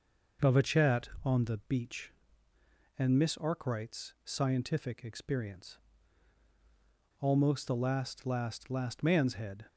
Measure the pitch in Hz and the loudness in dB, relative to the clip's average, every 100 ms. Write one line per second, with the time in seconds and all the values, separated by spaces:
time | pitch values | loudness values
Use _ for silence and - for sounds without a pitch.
0 | _ _ _ _ 143 127 131 160 151 120 | _ _ _ _ 4 6 4 4 4 2
1 | - - 135 127 117 107 _ 131 120 - | -2 -6 0 2 2 -4 _ -4 -4 -12
2 | - _ _ _ _ _ _ _ _ - | -14 _ _ _ _ _ _ _ _ -2
3 | 131 131 160 - 156 170 131 113 113 - | 4 4 4 0 -4 -2 -4 -4 -6 -12
4 | - _ - - 135 131 123 156 127 113 | -16 _ -12 -2 0 0 0 -4 -4 -10
5 | 117 - - 135 107 90 - - _ _ | -12 -12 -4 -4 -4 -12 -18 -20 _ _
6 | _ _ _ _ _ _ _ _ _ _ | _ _ _ _ _ _ _ _ _ _
7 | _ _ 139 139 143 139 - 120 127 135 | _ _ 2 4 4 0 -2 -2 0 -2
8 | 127 - 127 123 117 - - 131 123 - | -4 -8 -4 -4 -4 -8 -8 -6 -4 -2
9 | 151 175 131 - 110 101 - | 2 4 2 -2 -10 -12 -16